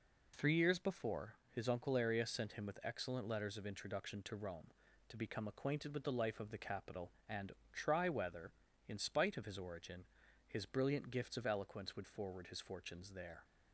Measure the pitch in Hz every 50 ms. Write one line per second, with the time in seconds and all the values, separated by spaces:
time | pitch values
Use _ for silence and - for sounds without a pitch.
0 | _ - - - - - - - - 147 160 165 165 175 185 180 - 196 180 -
1 | - 117 95 73 82 107 - - _ _ - 123 110 123 120 117 - 139 131 123
2 | 117 113 113 113 113 - - - 113 104 - - 104 101 98 - - 113 - -
3 | - - 127 127 107 107 113 107 104 104 101 110 95 104 98 - - 101 101 98
4 | - - - 104 98 - 113 101 104 98 87 80 - - - - - - - -
5 | - - - 110 113 113 - 117 110 104 - - - 139 147 147 - 147 147 147
6 | 135 143 131 120 113 110 - - 107 107 110 101 - - 101 95 - - - 92
7 | 87 - - - _ - 110 101 98 92 - - - - - - - - 151 170
8 | 180 180 151 117 92 90 87 85 82 - - _ - _ _ _ _ - 110 98
9 | - - - 147 170 208 - 131 101 107 95 95 90 90 85 85 - - 90 90
10 | 92 - - - - - - - _ _ - 113 98 - - 135 131 139 143 135
11 | - 127 120 127 117 - - 123 110 110 107 98 98 - - 107 98 - - -
12 | 95 - - - 104 95 90 92 90 - 92 - - - 98 87 - - 85 87
13 | 90 101 98 92 87 87 82 71 - _ _ - _ _